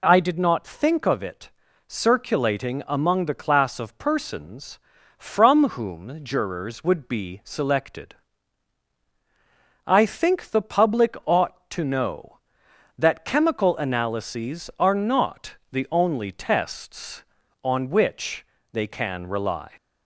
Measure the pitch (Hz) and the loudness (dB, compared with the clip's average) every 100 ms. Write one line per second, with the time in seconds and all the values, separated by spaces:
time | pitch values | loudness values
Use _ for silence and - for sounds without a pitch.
0 | 170 185 175 165 175 170 - - 302 330 | 6 4 4 -2 0 0 -2 -2 0 2
1 | - 107 95 - - _ _ _ _ - | 0 0 -4 -10 -20 _ _ _ _ -2
2 | 226 240 - 175 117 104 123 131 - 143 | 2 2 2 0 2 0 -4 -6 -4 0
3 | 160 185 160 135 - 143 131 - 113 _ | 2 0 -2 -4 2 4 4 -4 -10 _
4 | 294 311 - 85 76 120 - - _ _ | -2 -2 -4 -10 -10 -16 -16 -20 _ _
5 | _ _ - - 233 302 277 - 104 82 | _ _ -8 6 6 8 4 0 -6 -6
6 | 98 156 135 131 101 90 98 117 170 175 | -12 -12 -4 -2 -2 -4 -8 -4 0 0
7 | 127 117 92 92 - - 139 139 - - | 0 -6 -4 -10 -10 -4 0 0 -2 -16
8 | - - _ _ _ _ _ _ _ _ | -16 -20 _ _ _ _ _ _ _ _
9 | _ _ _ _ _ _ _ _ - 190 | _ _ _ _ _ _ _ _ 2 2
10 | 214 - 339 370 - 220 - - 220 233 | 2 0 0 0 -2 -4 0 2 2 4
11 | 226 - - 175 170 _ _ - 147 135 | 0 0 0 2 2 _ _ -6 -2 -2
12 | 110 80 - _ _ _ _ _ _ - | -2 -6 -14 _ _ _ _ _ _ 2
13 | 160 - - 277 320 226 190 - 139 123 | 2 2 -2 2 2 4 0 2 0 0
14 | 117 113 - 120 117 170 - - 185 202 | 0 -4 -6 -8 -6 -8 -12 0 2 2
15 | 208 262 120 - - - _ 131 131 170 | 0 0 0 -4 -20 -20 _ -6 -2 0
16 | 180 139 101 - - 175 - - - - | 0 0 -4 -8 -2 0 -2 -10 -16 -18
17 | - - _ _ _ _ 131 127 131 185 | -16 -18 _ _ _ _ -2 -2 0 0
18 | 151 - - - _ _ _ 110 107 - | 0 -2 -12 -12 _ _ _ -6 -6 -4
19 | 110 90 90 101 101 85 - - _ _ | -6 -4 -4 -4 -2 -4 -10 -20 _ _